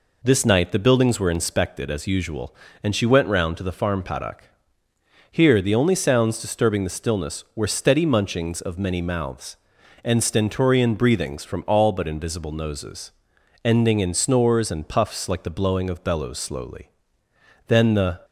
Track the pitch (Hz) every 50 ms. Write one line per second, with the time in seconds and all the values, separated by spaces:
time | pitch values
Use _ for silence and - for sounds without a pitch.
0 | _ _ _ _ - 120 135 - - 120 101 90 87 - - 104 95 127 131 127
1 | 127 123 113 - 98 87 85 85 - - _ 101 90 - - - 69 69 73 73
2 | - 104 95 95 85 82 76 65 62 - _ _ - - - _ - 104 101 -
3 | 120 113 127 139 107 85 104 90 85 82 85 - 92 90 85 - 113 104 101 95
4 | 90 - 73 65 - 50 - _ _ _ _ _ _ _ _ _ _ _ _ _
5 | _ _ _ _ _ _ _ - 165 156 120 101 87 98 104 113 143 180 190 175
6 | - 147 127 120 113 113 110 - - - - - 120 113 104 101 95 90 - -
7 | - 120 110 98 82 71 - - - _ _ 110 107 101 - - - 143 135 151
8 | 175 156 123 107 101 - - 90 82 82 85 - - 98 87 92 101 92 90 90
9 | 85 87 87 85 76 67 64 - - - - _ _ _ _ _ _ - - -
10 | - 120 117 117 - - - 113 107 104 - - 131 131 131 127 123 117 110 95
11 | 120 123 117 87 82 69 71 73 - - - 90 - - 107 107 107 107 98 92
12 | 87 80 78 78 80 82 80 90 78 76 76 78 78 76 73 71 - 50 50 -
13 | - - _ _ _ _ _ _ _ _ _ _ _ 117 117 117 117 113 110 104
14 | 95 87 90 - - - 131 123 120 117 117 113 110 - 85 78 78 _ - 123
15 | 107 - - - - - 92 85 - 90 82 98 98 95 95 92 92 92 87 87
16 | _ 95 85 78 69 62 64 - - - 71 64 - - - - - _ _ _
17 | _ _ _ _ _ _ _ _ _ _ _ _ _ - 117 117 117 113 107 104
18 | 95 90 87 - - _